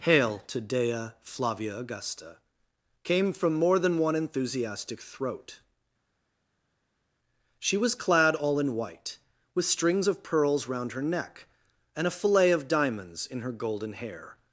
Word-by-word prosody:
"Hail 125 - +4
to 130 - -4
Dea 115 0 -2
Flavia 110 -4 -4
Augusta!" 120 0 -8 0.7
came 185 +2 +2
from 170 -3 +1
more 170 +4 +4
than 180 -3 +2
one 160 0 +2
enthusiastic 130 -8 -3
throat. - - -8 2.0
She 195 - +1
was 240 +3 +2
clad 160 -6 +5
all 145 -1 0
in 140 -5 -1
white, 115 -3 -7 0.4
with 180 -1 +2
strings 180 +3 +3
of 200 -3 +1
pearls 145 -5 +1
round 125 -1 -4
her 130 - -6
neck 160 +1 -4 0.5
and 160 - -2
a 175 - +2
fillet 185 +1 +5
of 160 -6 +1
diamonds 110 - -1
in 130 - -8
her 125 +1 -6
golden 110 -1 -5
hair. 110 +2 -12
145 Hz, 140 wpm, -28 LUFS, 120-170 Hz, 2.0 s, clad